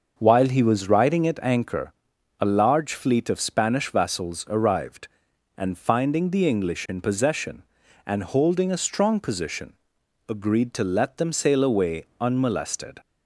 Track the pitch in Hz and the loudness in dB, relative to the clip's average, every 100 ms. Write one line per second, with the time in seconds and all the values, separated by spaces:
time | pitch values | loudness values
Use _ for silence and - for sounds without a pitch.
0 | _ _ 110 120 131 131 117 107 95 104 | _ _ 6 6 4 4 4 2 4 4
1 | 131 170 165 160 127 123 117 78 65 _ | 4 2 -2 -2 -2 -2 -2 -6 -8 _
2 | _ _ _ _ 104 101 110 151 151 - | _ _ _ _ 0 4 4 2 -2 -6
3 | 135 120 110 92 - - 110 131 - 104 | 0 0 0 -6 -2 0 0 -2 -2 -2
4 | 90 - 87 85 - 107 110 90 65 - | -2 -4 -6 -8 -6 0 2 0 -4 -14
5 | - _ _ _ _ - 92 90 - 117 | -20 _ _ _ _ -8 -6 -4 0 0
6 | 139 156 180 190 175 107 92 82 - 92 | 0 -2 -2 0 0 0 -2 -6 -8 -4
7 | 104 98 135 156 - - _ _ _ _ | -4 0 0 -2 -10 -12 _ _ _ _
8 | - 101 92 135 160 180 185 180 - - | -6 -4 0 2 2 2 -2 -4 -4 0
9 | 202 214 - 92 80 - - _ _ _ | 0 0 -4 -6 -6 -8 -12 _ _ _
10 | _ _ - 107 104 110 123 - 95 95 | _ _ -12 -6 0 0 0 -2 -2 0
11 | 135 - 165 156 151 135 135 104 87 82 | -2 -2 -4 0 0 2 2 2 0 -2
12 | - _ 120 127 131 87 73 - - - | -10 _ -2 0 0 -2 -6 -10 -12 -16
13 | _ _ | _ _